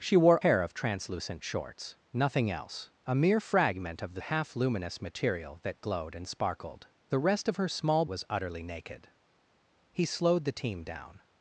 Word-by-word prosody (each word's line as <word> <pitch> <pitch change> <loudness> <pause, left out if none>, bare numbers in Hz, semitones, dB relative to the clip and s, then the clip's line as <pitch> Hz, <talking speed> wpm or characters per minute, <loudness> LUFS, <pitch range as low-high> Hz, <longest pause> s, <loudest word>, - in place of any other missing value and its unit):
She 195 - +5
wore 170 -1 +9
pair 95 - +5
of 85 - -4
translucent 105 -7 -4
shorts. - - -6 0.2
Nothing 130 -2 +2
else. 100 - -7 0.2
A 130 - 0
mere 185 +10 +5
fragment 100 - +1
of 95 -3 -7
the 95 - -8
half 155 +5 -2
luminous 115 -9 -1
material - - -3
that - - -6
glowed 80 +1 -5
and 90 +2 -10
sparkled. - - -5 0.2
The 135 - +1
rest 195 +7 +2
of 220 - +2
her 190 -2 0
small 155 +1 +2
was 95 - -5
utterly 90 -5 -4
naked. 85 -1 -11 0.8
He 175 - +1
slowed 170 -1 +2
the 140 - -3
team 100 - -5
down. - - -12
130 Hz, 175 wpm, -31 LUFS, -, 0.8 s, wore